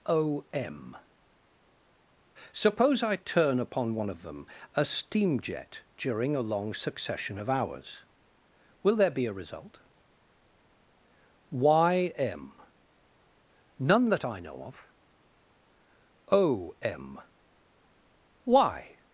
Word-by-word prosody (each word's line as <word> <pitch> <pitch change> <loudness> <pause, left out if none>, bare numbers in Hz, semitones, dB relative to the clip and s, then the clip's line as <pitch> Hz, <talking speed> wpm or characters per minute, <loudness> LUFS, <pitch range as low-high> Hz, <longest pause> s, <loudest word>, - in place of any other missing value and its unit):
O 155 -3 +1
M. 75 - -8 1.5
Suppose 235 +4 +3
I 210 -3 +1
turn 160 -7 +2
upon 120 -1 -3
one 110 -2 -3
of 90 -2 -11
them 75 -3 -13 0.3
a - - +3
steam 190 - 0
jet - - -10
during 130 +3 -2
a 135 - 0
long 105 -2 -4
succession 100 +1 -5
of 105 +3 -8
hours. 135 -2 -4 0.8
Will 200 +3 +4
there 195 -5 +4
be 125 -2 -2
a 110 - -5
result? 95 -5 -13 1.7
Y 165 +6 +4
M. 70 - -5 1.2
None 205 - +5
that 195 - +1
I 115 -7 -5
know 80 -3 -14
of. - - -16 1.5
O - - +3
M. 65 +1 -7 1.2
Why? 265 +3 +3
130 Hz, 105 wpm, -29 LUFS, -, 1.7 s, None